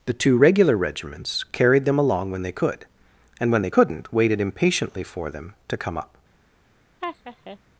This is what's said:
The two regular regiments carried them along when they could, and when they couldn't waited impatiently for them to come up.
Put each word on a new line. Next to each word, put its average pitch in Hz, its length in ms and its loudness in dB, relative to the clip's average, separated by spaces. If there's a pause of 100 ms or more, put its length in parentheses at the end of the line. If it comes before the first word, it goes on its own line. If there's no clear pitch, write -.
The 123 60 -4
two 131 240 2
regular 160 400 6
regiments 78 720 -6
carried 131 340 4
them 143 140 2
along 98 320 0
when 92 120 -6
they 90 100 -6
could, - 320 -4 (560)
and 120 100 0
when 110 120 2
they 92 100 -2
couldn't - 440 0
waited 110 280 2
impatiently 101 640 -2
for 80 260 -10
them 76 240 -16 (140)
to 120 80 -4
come 87 200 -6
up. - 220 -10 (1600)